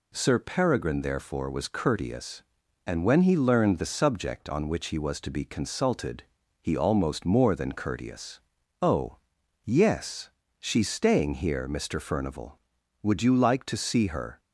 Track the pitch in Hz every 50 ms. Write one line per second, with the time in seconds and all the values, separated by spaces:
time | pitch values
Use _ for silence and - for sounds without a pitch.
0 | _ _ - - - 143 123 113 - - - - 185 175 143 110 78 82 71 71
1 | 67 69 69 69 - - 73 69 67 69 65 69 69 - - - - 135 117 -
2 | 67 60 58 60 - - - - _ _ _ _ _ _ _ _ _ - 90 82
3 | 85 107 135 170 185 185 185 160 131 123 123 117 110 101 92 80 82 - - -
4 | 151 147 120 90 - 67 60 - _ - 69 76 76 76 82 80 - - 82 78
5 | 76 73 71 - - - 67 73 69 _ - - 71 - - - 135 131 117 -
6 | - 65 60 - - _ _ _ _ _ _ _ _ 85 80 64 73 95 110 104
7 | 87 78 69 - - 85 98 123 131 110 85 69 69 67 69 - - - 64 60
8 | 62 57 - - - - - - _ _ _ _ _ _ _ _ 180 170 113 76
9 | 64 53 - _ _ _ _ _ _ _ _ _ _ - 113 156 214 214 110 -
10 | - - - - - - _ _ _ _ _ _ - - - 117 104 - - -
11 | - 220 226 175 78 73 71 67 87 85 71 65 64 67 73 71 - - - 78
12 | - - - 71 67 67 65 67 57 62 - _ _ _ _ _ _ _ _ _
13 | - 104 104 - 113 123 127 127 127 117 127 131 - - - 107 - - - 123
14 | 107 90 80 71 58 57 - _ _ _